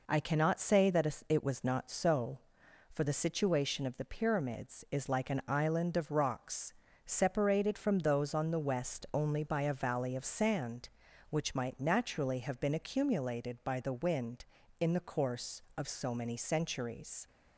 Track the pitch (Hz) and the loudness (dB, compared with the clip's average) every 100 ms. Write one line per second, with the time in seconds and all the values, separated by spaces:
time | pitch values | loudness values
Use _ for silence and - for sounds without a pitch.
0 | - 151 - 156 160 - - 202 190 175 | 0 0 2 2 4 2 4 6 8 4
1 | 151 - - 156 139 127 127 131 - - | 2 -2 0 2 2 -2 0 -2 -4 0
2 | 170 147 120 135 _ _ - - _ - | 2 2 0 -8 _ _ -20 -20 _ -2
3 | 143 143 165 - 202 160 139 - 131 - | 0 0 -2 0 4 4 2 -2 -4 -4
4 | - - 226 214 131 110 110 - - 143 | -10 -2 2 2 0 -4 -10 -14 -4 -4
5 | 139 131 - 139 - 139 156 165 175 170 | 0 -2 0 -4 0 0 2 0 0 -2
6 | 151 151 139 113 - - - - _ - | 0 2 2 -2 -8 -10 -10 -16 _ -20
7 | - - 185 214 202 202 208 214 214 196 | -10 0 2 4 4 4 2 0 0 2
8 | 151 143 147 156 160 165 139 127 123 - | 4 2 2 0 0 0 0 -2 -4 -10
9 | - 147 151 147 151 151 147 135 127 123 | -4 0 0 0 0 0 0 0 0 0
10 | 127 131 - - 220 202 120 120 - - | 0 -4 -6 0 2 2 -2 -6 -12 -20
11 | - - - 151 - 131 127 - 143 202 | -20 -20 -4 -2 -2 -2 -4 -2 2 2
12 | 240 - 131 131 120 127 143 151 - - | 0 -2 -2 -2 -4 -2 0 -2 -2 -2
13 | 190 190 127 120 123 123 - 131 135 123 | 0 0 0 -4 -6 -6 -4 -2 -2 -2
14 | 175 151 117 120 - - - - 165 175 | 0 0 -2 -8 -16 -20 -20 -2 0 0
15 | - - 135 120 - - - - 139 - | -2 -2 0 -2 -8 -12 -12 -8 -8 -6
16 | 127 120 117 117 - 160 165 - 120 - | -4 -2 -4 -6 -2 -2 0 -4 -6 -8
17 | 113 - - _ _ | -12 -14 -16 _ _